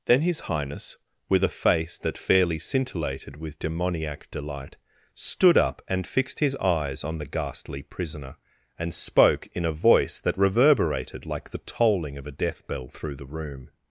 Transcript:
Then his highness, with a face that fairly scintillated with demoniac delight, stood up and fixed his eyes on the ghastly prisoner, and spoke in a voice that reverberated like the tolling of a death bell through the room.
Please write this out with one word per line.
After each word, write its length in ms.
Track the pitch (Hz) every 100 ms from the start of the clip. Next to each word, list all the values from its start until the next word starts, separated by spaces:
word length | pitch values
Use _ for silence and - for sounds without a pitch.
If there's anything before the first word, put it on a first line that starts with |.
Then 160 | - 127
his 200 | 170 165
highness, 560 | - 78 69 87 - - _ _ _
with 160 | 95
a 60 | 90
face 480 | - 107 85 80 -
that 200 | 82 -
fairly 420 | - 95 87 80
scintillated 800 | - 131 127 85 73 67 - 76
with 220 | 78 -
demoniac 720 | 82 82 90 85 78 71 -
delight, 440 | 78 73 71 67 - _ _ _
stood 440 | - - - 180 143
up 240 | 69 - -
and 180 | 95 90
fixed 320 | - 131 -
his 160 | 143 131
eyes 460 | 92 82 71 67
on 140 | 76 80
the 80 |
ghastly 560 | - 80 73 - - 71
prisoner, 560 | - - 82 78 67 - _ _ _ -
and 160 | 85
spoke 540 | - - - 107 73 -
in 120 | 90
a 60 | 85
voice 480 | 78 110 90 67 -
that 180 | 90 87
reverberated 880 | 98 101 143 127 82 67 64 -
like 240 | 80 76 -
the 80 | -
tolling 580 | - - 117 98 76 69
of 100 | 69
a 40 |
death 340 | 69 85 - -
bell 200 | 69 64
through 280 | - 76
the 100 | 69
room. 460 | 67 78 76 67 64 _ _